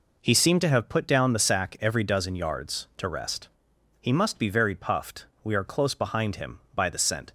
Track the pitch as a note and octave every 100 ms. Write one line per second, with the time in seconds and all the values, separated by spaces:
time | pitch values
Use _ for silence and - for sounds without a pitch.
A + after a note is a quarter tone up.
0 | _ _ - A#2 E3 F3 E3+ C3 - E3+
1 | D#3+ C#3 C3 A2+ - G2 F#2 - G#2+ A2+
2 | G#2 G2 F#2 F2+ D#2+ C2+ C#2+ - - -
3 | F#2+ D2+ A1 - - _ _ _ _ _
4 | C3 C#3+ G#3+ - A2 G#2+ G#2+ F2+ - F2+
5 | - - - _ A2 G#2 F#2+ - C#3+ -
6 | G#2 A2 A2 F#2 C2 - _ - F2+ D#2
7 | - D#2 A#1+